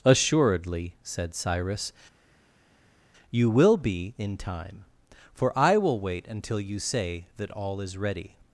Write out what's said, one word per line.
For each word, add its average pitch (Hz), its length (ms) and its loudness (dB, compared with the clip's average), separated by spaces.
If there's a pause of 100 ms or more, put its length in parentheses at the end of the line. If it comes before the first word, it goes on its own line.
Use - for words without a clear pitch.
"Assuredly," 90 1000 2
said 85 320 -8
Cyrus, 90 580 -4 (1400)
"you 120 200 4
will 175 260 6
be 101 400 -4
in 101 220 -6
time: 92 480 -10 (480)
for 131 200 0
I 160 220 6
will 156 240 2
wait 90 260 -4
until 107 320 -6
you 101 200 -6
say 87 480 -4 (100)
that 104 140 -8
all 98 320 -6
is 95 160 -10
ready." 98 380 -6 (160)